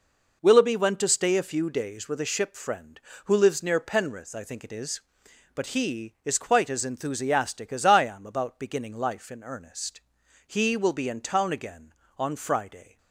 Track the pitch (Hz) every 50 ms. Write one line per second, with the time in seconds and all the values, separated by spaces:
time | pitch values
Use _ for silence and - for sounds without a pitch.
0 | _ _ _ _ _ _ _ _ - 185 220 240 233 240 233 202 196 196 196 190
1 | 202 180 - - 185 180 185 190 - - - 156 165 165 143 135 110 101 104 110
2 | - - 151 143 151 - - - 202 196 _ - - - 113 92 80 78 80 -
3 | _ - - - _ - 202 208 196 196 165 143 170 175 170 160 - - - 220
4 | 196 147 107 92 85 - - 113 104 - 127 107 - - 110 110 127 151 - -
5 | _ _ _ _ _ - - _ _ _ _ - 131 - - 262 254 180 123 113
6 | 113 110 _ _ _ 143 - - - - 240 240 175 135 131 120 123 131 127 -
7 | - 143 139 107 127 135 143 139 120 - - - 110 - 135 123 113 185 202 190
8 | 139 113 101 98 98 107 104 135 127 120 _ _ 135 123 - 135 120 110 107 113
9 | 127 127 107 104 - - 127 117 107 120 135 107 85 80 _ - - - _ -
10 | _ _ _ _ _ _ _ _ _ _ - 202 220 226 226 220 196 185 147 147
11 | 131 127 117 113 - - - 190 196 190 156 123 - 104 87 82 80 80 _ _
12 | _ _ _ - 131 143 151 139 - - 147 113 104 95 - 90 82 - _ _
13 | _ _